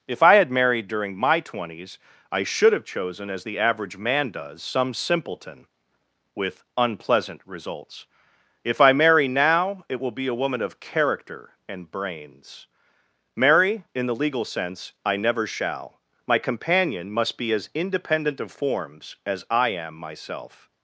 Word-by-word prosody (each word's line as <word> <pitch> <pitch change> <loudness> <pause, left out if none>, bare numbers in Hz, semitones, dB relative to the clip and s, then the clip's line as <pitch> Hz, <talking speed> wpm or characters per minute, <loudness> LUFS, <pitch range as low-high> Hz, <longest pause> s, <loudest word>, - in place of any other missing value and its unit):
If 125 +5 -1
I 170 - +11
had 195 -10 +6
married 125 -4 +2
during 105 -2 -4
my 160 - +3
twenties 90 - -11 0.3
I - - 0
should - - +4
have - - -1
chosen, 90 +3 -7
as 95 -2 -7
the 105 -2 -7
average 105 -4 0
man 130 +6 0
does, 75 -4 -12
some 130 +5 -1
simpleton, 170 +8 -4 0.7
with - - -5
unpleasant 120 -5 0
results. - - -12 0.6
If 120 - -2
I 135 - +9
marry 160 0 +6
now, 165 +8 +2
it 130 - -4
will 130 0 -4
be 130 +4 -5
a 125 - -1
woman 130 -1 -2
of - - -6
character - - -3 0.2
and 90 -5 -12
brains. 75 -8 -10 0.7
Marry 185 +9 +5
in 125 -1 -2
the 120 -1 -2
legal 145 0 -2
sense 90 +1 -7
I 100 -1 +1
never 110 +2 0
shall. - - -6 0.3
My - - +4
companion 130 - 0
must 115 +2 -1
be 120 -2 -4
as 105 -3 -2
independent 155 -4 -2
of - - -7
forms 75 - -5
as - - -4
I - - +3
am 80 -2 -7
myself." 80 -1 -12
120 Hz, 155 wpm, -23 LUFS, 95-145 Hz, 0.7 s, I